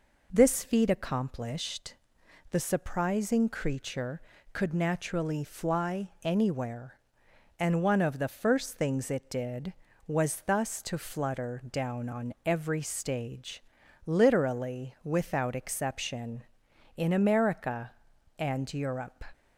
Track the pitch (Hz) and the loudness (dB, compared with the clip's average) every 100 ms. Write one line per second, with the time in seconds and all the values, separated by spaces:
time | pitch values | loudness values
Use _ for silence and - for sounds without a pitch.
0 | _ _ _ 196 262 - - 226 220 185 | _ _ _ 6 6 6 0 2 4 2
1 | - 131 131 - 117 151 - - - - | 0 -4 -4 -6 -6 -6 -6 -10 -12 -20
2 | _ _ _ - - 175 - 180 - - | _ _ _ -20 -4 -2 0 -2 0 -2
3 | 175 208 208 233 226 - 156 135 - - | 0 0 2 2 2 0 -2 -2 -6 -6
4 | 123 151 - - - - 190 170 170 180 | -6 -8 -14 -20 -14 -4 -2 0 0 -2
5 | - 175 160 151 147 - 165 165 175 185 | -4 -2 -2 -4 -6 -4 0 0 0 -4
6 | 196 - 165 185 220 131 120 117 123 - | -8 -6 0 2 2 0 -4 -8 -14 -20
7 | _ _ _ - _ - 170 170 185 202 | _ _ _ -20 _ -2 2 4 4 4
8 | 165 139 139 - 214 262 - - 147 135 | 2 0 -4 0 2 2 0 -2 0 0
9 | - 135 _ 131 123 123 160 - - _ | -2 -6 _ -4 -4 -6 -8 -12 -20 _
10 | - 156 156 - - 202 226 - - 170 | -2 2 2 0 0 0 0 -6 -6 -8
11 | - - 139 131 123 123 127 139 127 120 | -6 -4 -2 -2 -6 -8 -6 -4 -2 -4
12 | 120 120 120 - - 170 156 156 147 - | -4 -6 -8 -4 0 0 0 -2 -4 -6
13 | - 127 117 131 - - - _ - _ | -4 -4 -4 -10 -14 -16 -18 _ -20 _
14 | - 170 247 220 135 123 127 127 131 - | -2 6 8 8 2 0 -4 -6 -10 -10
15 | 151 170 - 147 123 127 - - 135 - | -2 -2 0 0 0 -4 -6 -4 -2 -4
16 | - 123 117 117 - _ _ _ - - | -8 -6 -8 -10 -14 _ _ _ -18 -2
17 | 165 185 202 214 220 - 127 120 117 _ | 2 4 6 6 2 0 -4 -6 -8 _
18 | - _ _ - 151 131 135 143 139 127 | -20 _ _ -4 -2 -2 -2 -4 -4 -4
19 | 123 _ - - _ | -8 _ -16 -16 _